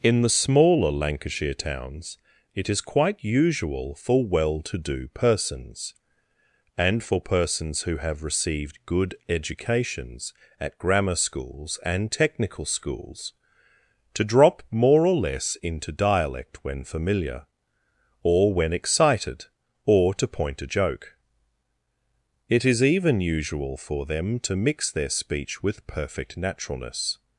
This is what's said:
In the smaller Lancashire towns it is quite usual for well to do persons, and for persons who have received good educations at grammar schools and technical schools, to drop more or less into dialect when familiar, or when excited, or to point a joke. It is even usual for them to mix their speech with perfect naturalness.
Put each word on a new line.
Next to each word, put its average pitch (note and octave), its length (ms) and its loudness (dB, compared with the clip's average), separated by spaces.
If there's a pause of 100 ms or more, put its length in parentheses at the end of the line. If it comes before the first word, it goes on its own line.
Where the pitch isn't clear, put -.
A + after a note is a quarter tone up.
In A#2+ 200 6
the A#2 60 4
smaller C#3 640 4
Lancashire D2 600 -2
towns C#2 640 -8 (380)
it G2 160 -4
is G2+ 100 -2
quite E3+ 420 0
usual G#2 720 0
for B2 320 2
well D#2 380 0
to - 160 -6
do C2 340 -6
persons, C#2+ 800 -2 (840)
and G2 280 0
for F#2 180 0
persons E2 640 -2
who D#2+ 140 -2
have D#2 260 -6
received D2+ 640 -4
good F#2 260 0 (160)
educations D#2 1040 -4 (260)
at - 200 -8
grammar F#2 360 2
schools C2+ 680 -6
and F#2 260 -2
technical A#2+ 540 -2
schools, - 720 -8 (800)
to - 100 -2
drop B2+ 480 6
more C3+ 340 6
or F#3 120 4
less C2+ 440 -2
into E2 300 -6
dialect D#2+ 720 0
when C2+ 220 -6
familiar, E2 600 -4 (760)
or F#2 300 6
when E2 180 2
excited, - 760 0 (400)
or F#2+ 280 6
to - 120 -2
point D2 360 -6
a C#2 60 -8
joke. F2+ 500 -4 (1300)
It A#2+ 160 2
is B2 180 4
even D3+ 380 4
usual D2 560 -2
for C#2 300 -6
them F2 340 -2
to - 160 -4
mix A#2+ 360 -2
their C#2+ 180 -4
speech - 520 -6
with - 260 -4
perfect - 500 -8
naturalness. C#2+ 840 -8 (200)